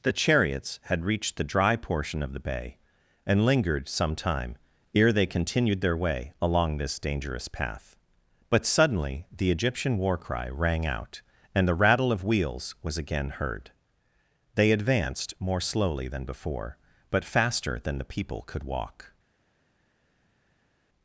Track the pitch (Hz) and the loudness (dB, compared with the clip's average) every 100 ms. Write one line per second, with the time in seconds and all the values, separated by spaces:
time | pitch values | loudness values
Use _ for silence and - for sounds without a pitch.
0 | 131 - - 151 80 67 - - - 87 | -2 0 4 4 4 0 -6 -12 -4 -2
1 | 87 107 - - 76 95 98 117 - 82 | 0 -2 -4 -4 -2 2 2 2 -2 -2
2 | 73 78 69 67 71 64 62 - _ _ | -2 -4 -4 -6 -6 -6 -8 -16 _ _
3 | _ _ - 101 113 135 90 71 65 - | _ _ 2 4 6 4 2 -2 -4 -2
4 | 80 78 90 71 64 60 _ _ _ 104 | -2 0 -2 -2 -4 -10 _ _ _ 4
5 | 113 104 92 90 85 123 120 98 95 82 | 4 4 0 0 0 0 0 0 0 0
6 | 87 65 67 _ 85 85 82 76 71 - | -2 -4 -8 _ 0 2 0 -2 -4 -4
7 | 76 71 69 62 - - 62 52 - _ | -4 -4 -4 -8 -10 -6 -6 -8 -18 _
8 | _ _ _ _ _ 117 - - 156 101 | _ _ _ _ _ 2 4 4 4 2
9 | 71 67 - - 92 82 120 - 139 107 | -2 -6 -12 0 2 2 0 -2 -2 0
10 | 95 90 - 60 62 67 85 82 80 57 | 0 -2 -4 -6 -6 -2 0 0 -2 -4
11 | - - _ _ _ 98 90 85 104 120 | -8 -16 _ _ _ 2 2 4 6 6
12 | 127 107 95 113 78 62 - - 82 78 | 2 0 2 2 0 -4 -10 -8 -6 -6
13 | 73 76 69 - 71 52 - _ _ _ | -4 -2 -4 -4 -6 -6 -12 _ _ _
14 | _ _ _ _ _ - 107 107 104 127 | _ _ _ _ _ 2 4 4 2 2
15 | 65 64 - - 92 92 - 113 95 69 | 0 -4 -8 -6 -2 -2 0 0 0 0
16 | 65 67 64 62 82 65 57 - _ _ | -4 -6 -8 -8 -6 -6 -8 -12 _ _
17 | _ 95 - 120 117 - - - - 69 | _ -2 2 2 2 -2 -4 -4 -4 -4
18 | - - 95 60 - - 67 65 53 - | -4 -6 -6 -8 -8 -8 -4 -6 -6 -12
19 | - _ _ _ _ _ _ _ _ _ | -20 _ _ _ _ _ _ _ _ _
20 | _ _ _ _ _ _ _ _ _ _ | _ _ _ _ _ _ _ _ _ _